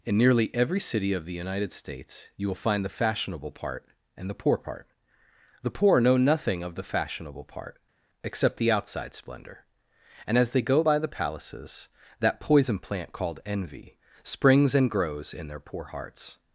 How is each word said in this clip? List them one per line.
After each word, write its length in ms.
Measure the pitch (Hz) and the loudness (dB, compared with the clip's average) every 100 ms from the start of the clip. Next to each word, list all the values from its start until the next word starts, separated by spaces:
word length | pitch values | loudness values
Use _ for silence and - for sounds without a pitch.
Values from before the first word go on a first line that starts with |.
In 140 | - 104 | 0 4
nearly 320 | 123 120 113 | 6 6 2
every 260 | 117 123 190 | 0 0 0
city 340 | - 107 98 | 0 0 0
of 140 | 95 80 | -2 -4
the 60 | |
United 380 | 87 90 98 101 | -8 -4 -4 -4
States 580 | - - 65 - - - | -6 -8 -12 -10 -12 -12
you 120 | - 98 | -4 -4
will 80 | |
find 280 | 92 113 104 | 0 0 0
the 140 | 95 - | -2 0
fashionable 540 | 113 110 - 82 73 | -2 -2 -6 -6 -10
part, 340 | - 71 64 _ _ _ - | -8 -8 -8 _ _ _ -10
and 100 | 95 | -10
the 140 | 101 | -2
poor 160 | 151 123 | 0 0
part. 300 | - - - _ _ _ _ _ _ _ | -2 -10 -14 _ _ _ _ _ _ _
The 80 | 120 | -8
poor 320 | - 202 151 | 2 4 6
know 160 | 120 127 | 6 4
nothing 460 | 131 156 - 90 | 4 2 0 -2
of 100 | 87 | -4
the 160 | 87 - | -8 -4
fashionable 540 | 95 80 - 80 71 | -4 -2 -6 -10 -12
part, 340 | - - - - _ _ _ _ | -12 -12 -12 -16 _ _ _ _
except 320 | 113 - 127 - | -6 0 0 2
the 160 | 113 | 2
outside 420 | 107 - - 123 | 2 -2 -8 -8
splendor; 520 | - - 64 - 98 _ _ _ _ _ - - | -12 -12 -14 -14 -18 _ _ _ _ _ -16 0
and 120 | 117 | 2
as 140 | 123 | 4
they 100 | 131 | 0
go 200 | 117 139 | 2 2
by 200 | 160 151 | 4 2
the 100 | 151 | -2
palaces, 800 | - 76 78 - 60 71 - - _ - _ | -4 -4 -4 -10 -10 -12 -14 -16 _ -20 _
that 200 | 113 - | -2 0
poison 400 | - 147 127 98 | 4 4 6 -2
plant 340 | - 98 80 | -4 -6 -6
called 260 | - 90 76 104 | -4 -4 -4 -6
envy, 500 | 101 87 71 - _ _ _ | -4 -4 -10 -18 _ _ _
springs 520 | - - 139 135 143 | -6 4 6 6 6
and 160 | 139 127 | 4 2
grows 420 | 104 82 73 73 | 2 -2 -2 -6
in 140 | - 76 | -6 -8
their 140 | 73 | -10
poor 240 | - 90 | -8 -10
hearts. 520 | 76 71 62 - - - _ | -8 -10 -10 -10 -12 -14 _